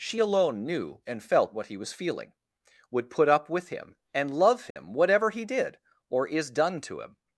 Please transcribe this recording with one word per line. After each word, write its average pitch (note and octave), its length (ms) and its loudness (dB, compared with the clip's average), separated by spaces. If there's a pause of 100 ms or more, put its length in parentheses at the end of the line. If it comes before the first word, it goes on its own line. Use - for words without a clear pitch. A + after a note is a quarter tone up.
She A3+ 180 -4
alone F#3+ 440 2
knew C3 440 -6
and A#2 140 -8
felt C3+ 320 2
what G#2 140 -8
he G#2 100 -12
was G#2+ 160 -10
feeling; E3+ 400 -8 (560)
would B2 220 -2
put D#3 160 4
up D3+ 220 4
with F3 220 -6
him - 260 -12 (180)
and C#3 180 -2
love G3+ 340 4
him E2 260 -16
whatever G3 380 4
he A3+ 140 -10
did, B3+ 320 -4 (320)
or B2+ 200 0
is D3+ 240 -2
done D#3 300 0
to F2 180 -10
him. A#2 160 -14 (200)